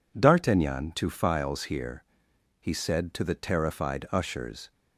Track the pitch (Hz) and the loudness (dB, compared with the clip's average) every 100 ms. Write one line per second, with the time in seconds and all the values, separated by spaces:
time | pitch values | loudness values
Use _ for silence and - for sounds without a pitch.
0 | _ 110 131 170 - 95 73 67 78 - | _ 4 6 6 6 4 4 -2 -6 -4
1 | 90 - 92 80 69 71 - 73 62 65 | -4 0 0 0 -2 -6 -6 -6 -6 -10
2 | _ _ _ _ _ _ - 80 - 82 | _ _ _ _ _ _ -6 -4 0 0
3 | 87 - 85 85 - 87 78 - 73 69 | -2 -4 -2 -2 0 0 0 -2 -4 -4
4 | - 95 87 - 60 53 - _ _ | -2 -2 -2 -8 -8 -12 -18 _ _